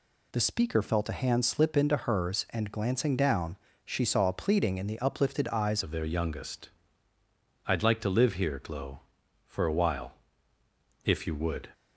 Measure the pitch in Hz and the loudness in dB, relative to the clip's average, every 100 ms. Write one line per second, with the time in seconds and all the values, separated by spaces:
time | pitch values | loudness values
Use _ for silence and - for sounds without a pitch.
0 | _ _ _ 123 - - 233 110 - 110 | _ _ _ -2 -2 0 2 2 2 0
1 | 104 95 127 120 123 - 160 147 147 135 | 0 -2 2 2 0 2 2 4 2 2
2 | - 101 87 98 - 117 104 110 110 127 | 2 0 0 -4 -4 -4 -4 -2 -2 -2
3 | 151 127 139 101 82 85 _ _ - - | -2 2 2 2 0 -6 _ _ -10 -2
4 | 120 117 92 - - 208 117 92 101 110 | 0 2 2 0 0 2 2 0 -4 -2
5 | 131 - 135 - 131 110 107 107 92 80 | -2 0 0 0 -2 0 0 -2 -2 -4
6 | 80 85 85 76 - - - _ _ _ | -2 0 -2 -4 -10 -14 -16 _ _ _
7 | _ _ _ _ _ _ - 92 110 110 | _ _ _ _ _ _ -4 0 2 2
8 | 101 95 123 90 85 69 - 73 67 67 | 0 4 2 2 -2 -4 -8 -8 -8 -12
9 | _ _ _ _ _ - 85 80 85 69 | _ _ _ _ _ -2 0 2 2 0
10 | 64 - _ _ _ _ _ _ _ _ | -8 -16 _ _ _ _ _ _ _ _
11 | - 87 - 76 80 - - _ _ | 0 0 0 -2 -2 -4 -10 _ _